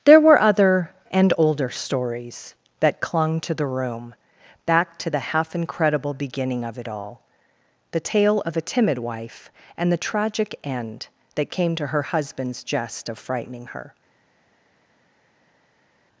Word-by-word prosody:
There 300 +2 +12
were 315 -1 +9
other 190 -5 +5 0.2
and 190 -1 +5
older 150 -5 +2
stories 120 -2 -5 0.3
that - - +3
clung 160 0 0
to 165 0 -4
the 150 - -1
room, 120 -3 -5 0.5
back 170 0 +2
to 165 - -3
the 145 0 -3
half 160 +2 0
incredible 150 -4 0
beginning 130 -3 -4
of 115 0 -8
it 120 -1 -9
all, 105 -2 -10 0.7
the 165 - 0
tale 210 +3 +3
of 165 0 -5
a - - +2
timid 205 - +1
wife 115 -1 -9 0.2
and 175 +1 +1
the - - +2
tragic 210 +3 -2
end 120 -5 -6 0.3
that 150 - -2
came 170 -3 -1
to 150 -3 -3
her 145 +1 -1
husband's 140 -5 -4
jest 115 -2 -4
of 115 -1 -7
frightening 125 -1 -7
her. - - -12
150 Hz, 145 wpm, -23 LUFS, 125-175 Hz, 0.7 s, There